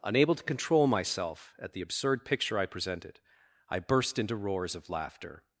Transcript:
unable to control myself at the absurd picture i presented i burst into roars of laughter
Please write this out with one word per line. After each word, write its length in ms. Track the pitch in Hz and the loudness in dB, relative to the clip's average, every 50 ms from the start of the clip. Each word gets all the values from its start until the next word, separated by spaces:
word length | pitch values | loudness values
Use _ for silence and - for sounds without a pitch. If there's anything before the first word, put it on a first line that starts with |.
| - | -2
unable 300 | - 104 131 151 160 160 | 2 4 4 6 4 4
to 100 | - - | 0 0
control 440 | - 143 123 - - 165 156 147 | -4 -4 -4 0 4 4 6 6
myself 640 | 135 117 95 92 - - - 90 82 80 - - - _ - | 6 4 2 2 0 -2 -2 -4 -4 -6 -10 -16 -20 _ -12
at 140 | - 101 _ | -12 -10 _
the 80 | 95 | -8
absurd 440 | 87 82 - - - 135 135 123 - | -6 -6 -6 -2 0 0 0 0 0
picture 320 | - 143 - - - 117 | -2 -2 0 0 0 0
i 80 | 101 95 | 0 0
presented 540 | 90 - 92 - 92 90 85 - - - - _ _ _ _ _ _ _ _ _ _ | 0 -2 -6 -4 -4 -4 -6 -8 -14 -16 -18 _ _ _ _ _ _ _ _ _ _
i 100 | - 92 | -6 -6
burst 380 | 87 - 135 131 123 - - | 0 2 2 2 2 2 -2
into 180 | 127 110 101 117 | -2 -2 -2 -4
roars 400 | 104 101 101 95 92 90 87 - | -4 -2 -2 -2 -2 -2 -4 -6
of 140 | 85 - - | -10 -8 -6
laughter 540 | 87 80 80 - - - - 80 71 - _ _ _ _ | -4 -4 -4 -6 -10 -14 -14 -14 -14 -16 _ _ _ _